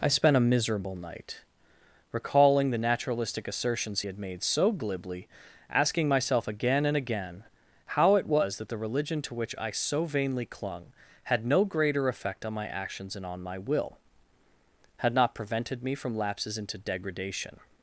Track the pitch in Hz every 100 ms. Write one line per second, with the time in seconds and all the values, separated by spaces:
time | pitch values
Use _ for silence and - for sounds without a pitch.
0 | 143 - 156 139 120 123 110 104 95 92
1 | 85 78 - - _ _ _ _ _ _
2 | _ 117 - 143 143 139 139 117 120 120
3 | - 117 113 - 107 - 123 117 110 101
4 | 101 98 98 90 - - 196 190 110 92
5 | 90 90 - - - - - - 151 -
6 | 151 135 - 123 110 104 120 139 147 147
7 | 120 107 92 87 - _ _ _ - -
8 | 170 202 - 151 98 - 107 110 110 127
9 | 147 156 - 117 113 - 113 - - 147
10 | 165 139 139 127 120 - 104 90 - -
11 | - - - 123 117 151 202 160 151 143
12 | 135 - 101 98 110 107 107 95 98 -
13 | 95 98 92 90 90 95 104 143 - -
14 | _ _ _ _ _ _ _ _ _ -
15 | 120 123 120 - 107 113 120 123 127 139
16 | 127 110 104 101 107 110 104 95 98 92
17 | 95 90 98 - - - - _